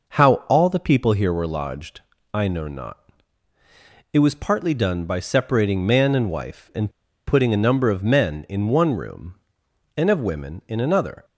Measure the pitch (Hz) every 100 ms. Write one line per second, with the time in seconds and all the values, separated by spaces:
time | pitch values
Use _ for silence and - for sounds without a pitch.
0 | _ - 143 107 - 143 180 180 - 131
1 | 117 104 95 85 82 78 71 69 76 -
2 | _ _ _ 104 101 85 76 69 58 -
3 | _ _ _ _ _ _ _ _ _ _
4 | _ 147 147 - - 208 190 135 98 87
5 | 85 90 - 135 127 123 101 95 92 123
6 | 139 139 107 80 62 - _ - 107 _
7 | _ _ - 139 127 104 113 131 123 95
8 | 104 139 92 76 - 98 104 143 170 104
9 | 55 50 78 - _ _ _ _ _ -
10 | 175 190 104 76 69 87 _ 110 131 190
11 | 107 - _